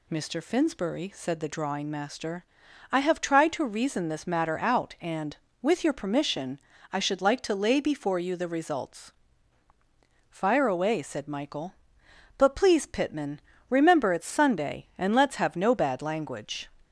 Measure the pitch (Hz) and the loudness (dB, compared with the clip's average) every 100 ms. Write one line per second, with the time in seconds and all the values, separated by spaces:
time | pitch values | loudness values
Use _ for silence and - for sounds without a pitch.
0 | _ 165 - 165 - 233 320 - 170 151 | _ -8 -6 -10 -4 0 0 -2 -6 -6
1 | 190 - - 160 156 165 151 147 147 151 | -10 -8 -6 -4 -6 -6 -4 -4 -6 -8
2 | 147 - 160 175 _ _ - - - 262 | -8 -10 -8 -10 _ _ -20 -20 -2 0
3 | 285 311 - 220 320 - 277 208 269 208 | 2 0 4 4 4 0 -4 -2 -2 -2
4 | 165 156 - 170 160 160 202 240 - - | -4 -4 -2 -2 0 -2 0 0 -2 -10
5 | 170 160 151 - _ _ 262 349 330 262 | -8 -6 -6 -10 _ _ 0 2 0 -2
6 | 190 240 302 - 131 139 _ - - 190 | 0 0 0 -4 -6 -10 _ -20 -8 -4
7 | - 185 190 247 - 202 208 277 294 285 | -2 0 0 0 -2 -2 2 2 2 -2
8 | 196 180 180 175 180 165 160 139 - - | -2 -2 -2 -4 -4 -4 -4 -6 -6 -14
9 | - _ _ _ _ _ _ _ _ _ | -20 _ _ _ _ _ _ _ _ _
10 | _ _ _ - 190 254 262 175 190 214 | _ _ _ -4 0 2 2 2 0 0
11 | 139 151 147 143 143 147 170 _ _ _ | -4 -10 -8 -8 -8 -10 -12 _ _ _
12 | _ - _ - 269 269 381 330 - - | _ -20 _ 2 2 6 6 6 2 -4
13 | 170 151 143 147 _ _ _ 262 311 339 | -4 -4 -8 -10 _ _ _ 6 8 8
14 | 214 170 - - 294 185 139 131 - - | 4 0 -2 2 2 2 -4 -8 -14 -4
15 | 190 233 277 - 165 170 208 220 147 127 | 0 2 2 0 -2 2 0 2 0 -2
16 | 151 160 143 117 107 - - _ _ | -6 -6 -6 -10 -10 -12 -12 _ _